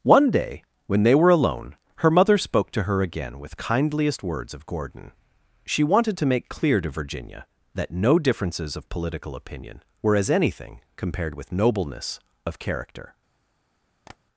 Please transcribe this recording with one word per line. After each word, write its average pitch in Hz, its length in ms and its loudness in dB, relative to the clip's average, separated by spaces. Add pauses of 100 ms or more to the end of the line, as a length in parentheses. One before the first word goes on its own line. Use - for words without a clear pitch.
One 247 280 6
day, 71 320 -2 (240)
when 104 160 2
they 117 100 6
were 165 160 6
alone, 78 460 2 (220)
her 165 120 2
mother 180 300 6
spoke - 340 -2
to 101 120 -2
her 98 180 0
again 71 360 -6
with 71 200 -14
kindliest 147 680 -2
words 73 300 -6
of 71 120 -16
Gordon. 69 460 -8 (540)
She 151 180 0
wanted 208 320 2
to 151 100 0
make 127 220 0
clear 135 320 0
to 80 100 -4
Virginia 65 560 -10 (280)
that 92 160 -4
no 113 300 4
differences 87 560 -2
of 71 140 -12
political 82 440 -6
opinion 64 480 -14 (180)
were 107 140 2
as 101 160 2
anything 90 520 -2 (140)
compared 82 380 -4
with 71 180 -10
nobleness 92 680 -2 (260)
of - 140 -8
character. - 560 -8 (1200)